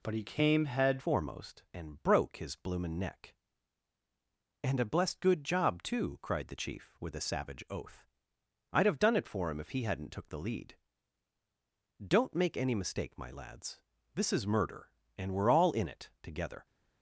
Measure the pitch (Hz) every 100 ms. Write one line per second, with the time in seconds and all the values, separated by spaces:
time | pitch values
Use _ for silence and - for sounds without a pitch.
0 | - 110 104 - 151 156 151 127 135 135
1 | 170 120 73 53 - - _ 87 80 76
2 | 92 196 69 - 76 - 92 90 87 82
3 | 95 - - _ _ _ _ _ _ _
4 | _ _ _ _ _ _ 127 135 110 160
5 | 180 - 185 175 139 180 156 87 - 247
6 | 85 71 - 82 71 - - 55 - _
7 | 87 76 - 76 71 67 - 98 - -
8 | _ _ _ _ _ _ _ - 165 143
9 | 214 226 - 98 85 76 76 131 113 76
10 | 73 - - 73 92 113 50 - _ _
11 | _ _ _ _ _ _ _ _ _ _
12 | 98 202 254 165 180 - 131 110 90 -
13 | 76 - 64 - 117 117 - - _ _
14 | _ 156 208 160 101 107 90 - - _
15 | _ - 95 95 104 147 180 113 82 -
16 | - _ - 80 80 - - _ _ _